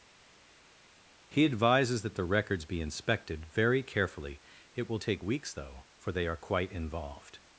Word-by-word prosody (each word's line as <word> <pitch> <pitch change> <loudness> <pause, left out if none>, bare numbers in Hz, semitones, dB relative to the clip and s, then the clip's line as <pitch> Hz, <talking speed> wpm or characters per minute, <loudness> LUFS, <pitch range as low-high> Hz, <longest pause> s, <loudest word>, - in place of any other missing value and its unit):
"He 150 +2 +7
advises 125 -2 +4
that 110 - -5
the 95 - -2
records 100 -3 +1
be 85 -1 -4
inspected 80 +1 -2
very 115 +10 +3
carefully. 75 - -3 0.3
It 120 -1 -4
will 110 -2 -2
take - - -2
weeks - - -3
though, - - -12
for - - -6
they 90 -1 -1
are 80 -1 -2
quite 90 +2 -1
involved." 80 -5 -9
95 Hz, 150 wpm, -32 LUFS, 80-115 Hz, 0.3 s, He